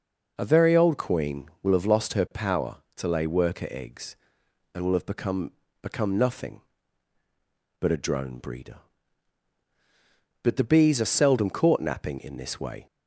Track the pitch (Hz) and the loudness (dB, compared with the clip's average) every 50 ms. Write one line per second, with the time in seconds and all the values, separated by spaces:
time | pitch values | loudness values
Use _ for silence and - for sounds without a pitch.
0 | _ _ _ _ _ _ _ - 107 104 151 165 165 165 165 165 170 170 151 - | _ _ _ _ _ _ _ -8 0 4 4 6 6 6 6 6 6 4 2 0
1 | - - 92 82 73 73 71 71 69 - _ _ - 98 92 90 90 104 107 110 | -2 0 0 0 0 -2 -4 -6 -10 -14 _ _ 0 2 2 2 4 4 2 2
2 | 107 - - 104 90 - _ - 110 98 92 85 65 57 53 _ _ _ _ - | 2 -2 -2 -2 -2 -2 _ -6 -2 -2 0 -2 -2 -4 -8 _ _ _ _ -6
3 | - 90 85 80 80 80 82 90 87 85 85 - 85 - - 67 64 57 62 - | -4 -2 -2 -2 -2 0 0 0 0 0 -2 -6 -10 -10 -8 -10 -12 -12 -14 -16
4 | - - - _ _ _ _ _ _ _ _ _ _ _ _ 90 90 92 92 87 | -18 -18 -18 _ _ _ _ _ _ _ _ _ _ _ _ -4 -2 0 0 0
5 | - - - - - 101 95 95 85 - _ _ _ _ _ _ - - - - | 0 -4 -8 -6 -4 -4 -4 -4 -6 -6 _ _ _ _ _ _ -12 -10 -4 -2
6 | 110 101 98 101 123 127 120 - - - - 104 _ _ _ _ _ _ _ _ | -2 0 2 2 0 0 0 -6 -12 -12 -12 -16 _ _ _ _ _ _ _ _
7 | _ _ _ _ _ _ _ _ _ _ _ _ _ _ _ _ 87 82 80 71 | _ _ _ _ _ _ _ _ _ _ _ _ _ _ _ _ 0 0 0 0
8 | - 82 73 67 67 65 64 60 - 62 60 64 64 57 57 - _ _ _ _ | -2 -4 -4 -4 -4 -8 -10 -12 -12 -12 -12 -12 -14 -16 -20 -20 _ _ _ _
9 | _ _ _ _ _ _ _ _ _ _ _ _ _ _ _ _ _ _ _ _ | _ _ _ _ _ _ _ _ _ _ _ _ _ _ _ _ _ _ _ _
10 | _ _ _ _ _ _ _ _ - 120 110 - 120 - 156 160 156 156 147 123 | _ _ _ _ _ _ _ _ -2 -2 0 0 2 4 6 6 6 4 4 2
11 | 113 - - - 147 139 135 113 104 95 - - - - - - 78 80 64 - | -2 -2 2 2 4 4 4 2 2 -2 0 2 2 2 2 2 0 -4 -4 -4
12 | - - 69 67 - 69 69 62 65 - - - 67 62 55 53 53 _ _ _ | -6 -8 -8 -8 -10 -10 -10 -10 -10 -10 -10 -8 -8 -8 -8 -12 -16 _ _ _
13 | _ | _